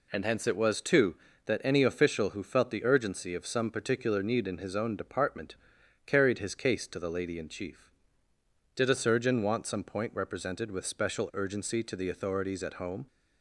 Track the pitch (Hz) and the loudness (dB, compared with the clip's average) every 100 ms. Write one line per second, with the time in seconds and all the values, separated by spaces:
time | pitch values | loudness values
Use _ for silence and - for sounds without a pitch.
0 | _ 101 101 113 120 95 110 101 - 165 | _ -4 -2 0 0 2 2 2 4 6
1 | 98 - - _ - 110 135 139 127 - | 6 0 -20 _ -4 -2 2 4 4 6
2 | 147 - 98 104 95 131 117 107 117 139 | 2 4 -2 -2 0 0 2 0 4 4
3 | 107 90 90 87 - 120 113 110 98 131 | 2 -4 -6 -6 -2 -2 -2 -4 -2 -2
4 | 117 101 101 123 95 87 95 98 113 101 | 0 0 2 0 -2 -6 -4 -4 -2 -4
5 | - - 143 - 123 - _ _ _ _ | -4 -2 -2 -2 -14 -16 _ _ _ _
6 | - 139 135 113 101 - 135 101 - 90 | 0 4 4 2 -4 -2 0 0 -4 -6
7 | 82 87 87 82 78 - 87 69 - _ | -4 -4 -4 -6 -10 -10 -10 -12 -20 _
8 | _ _ _ _ _ _ _ - 131 131 | _ _ _ _ _ _ _ 0 2 2
9 | 117 117 123 123 101 110 - 107 90 104 | 4 4 4 2 2 0 -2 -6 -4 -4
10 | 113 95 95 92 92 92 113 95 - - | -4 -4 -6 -4 -6 -4 -4 -4 -6 -2
11 | 104 - - 101 98 104 - 117 113 95 | -2 0 -4 -2 -4 -4 -2 -4 -4 -4
12 | 90 85 101 95 95 95 90 - 90 98 | -4 -4 -2 -2 -2 -4 -6 -6 -8 -8
13 | 139 _ _ _ | -10 _ _ _